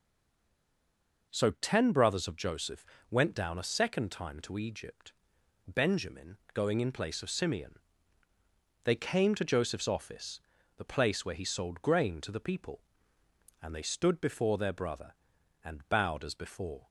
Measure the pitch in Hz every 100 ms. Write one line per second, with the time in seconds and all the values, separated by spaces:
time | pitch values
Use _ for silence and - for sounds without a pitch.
0 | _ _ _ _ _ _ _ _ _ _
1 | _ _ _ - 117 - - 208 247 143
2 | 113 98 98 82 92 80 - - - -
3 | _ 117 160 127 87 85 - - 233 -
4 | 104 - 82 73 - 98 113 107 - -
5 | - _ _ _ _ _ - - 156 190
6 | 98 67 76 - - - 104 110 123 127
7 | 82 - - - 175 104 67 - _ _
8 | _ _ _ _ _ _ _ _ - 123
9 | - 185 202 208 165 127 120 110 - 92
10 | - - - - _ _ _ _ - -
11 | 120 95 95 85 90 - 90 85 139 170
12 | 117 80 - 107 - 185 - - _ _
13 | _ _ _ _ _ _ 82 80 78 -
14 | 170 170 143 - 113 104 101 90 87 73
15 | - _ _ _ _ _ 80 76 - 110
16 | 92 73 71 - 85 - 90 69 -